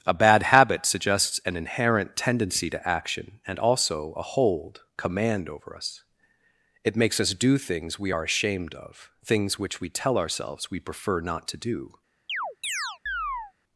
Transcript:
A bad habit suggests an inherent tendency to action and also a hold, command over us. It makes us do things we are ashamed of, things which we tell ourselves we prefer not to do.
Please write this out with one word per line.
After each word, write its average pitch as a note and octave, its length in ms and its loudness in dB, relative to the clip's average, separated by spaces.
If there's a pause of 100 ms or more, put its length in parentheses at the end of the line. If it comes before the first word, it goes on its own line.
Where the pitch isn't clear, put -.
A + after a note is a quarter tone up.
A F#2 120 2
bad G#2+ 260 8
habit A#2 460 6
suggests - 580 0
an F2+ 100 -2
inherent A2 600 0
tendency G#2+ 560 0
to E2 180 -4
action - 560 -4
and F#2+ 140 -6
also D#2+ 580 0
a E2 60 -6
hold, F#2 580 0 (160)
command G2 500 -2
over D#2 300 -14
us. - 300 -12 (800)
It A2 100 0
makes A2+ 240 2
us G#2 160 0
do C3 240 2
things E2 400 -6
we G2 140 -2
are E2 140 -2
ashamed F#2 500 -2
of, - 360 -20 (140)
things G2+ 340 0
which F#2+ 220 -6
we F2 80 -6
tell B2 300 0
ourselves - 500 -6
we F#2 100 -6
prefer F2 420 -4
not E2 280 -6
to - 80 -10
do. F2 400 -8 (1800)